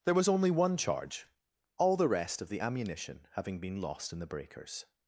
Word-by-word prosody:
There 175 - +4
was 185 +1 +6
only 190 -2 +6
one 180 +1 +4
charge, - - -2 0.5
all 185 +2 +6
the 180 -4 +5
rest 85 - 0
of - - -8
the 105 +1 -4
ammunition 115 - -4
having 95 -2 -5
been 95 +2 -6
lost 95 - -5
in 85 - -8
the 85 - -7
breakers. - - -9
125 Hz, 200 wpm, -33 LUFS, -, 0.5 s, was